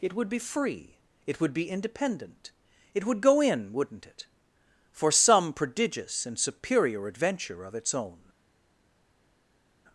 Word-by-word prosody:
It 185 Hz, 0 st, -4 dB
would 240 Hz, +1 st, -3 dB
be 240 Hz, -, -3 dB
free, 280 Hz, +5 st, -5 dB, 0.3 s
it -, -, -5 dB
would 160 Hz, -4 st, 0 dB
be 165 Hz, +2 st, -3 dB
independent, 225 Hz, +7 st, -6 dB, 0.4 s
it 200 Hz, 0 st, -2 dB
would 240 Hz, -4 st, -1 dB
go 275 Hz, +4 st, +7 dB
in 215 Hz, -, +1 dB
wouldn't 120 Hz, -5 st, -5 dB
it? -, -, -16 dB, 0.7 s
for 155 Hz, 0 st, 0 dB
some 175 Hz, 0 st, +8 dB
prodigious 160 Hz, -, -3 dB
and 120 Hz, -2 st, -10 dB
superior 120 Hz, -, 0 dB
adventure 165 Hz, -, -4 dB
of 95 Hz, -, -15 dB
its 115 Hz, 0 st, -2 dB
own. 90 Hz, -6 st, -7 dB
175 Hz, 140 wpm, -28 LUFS, -, 0.7 s, some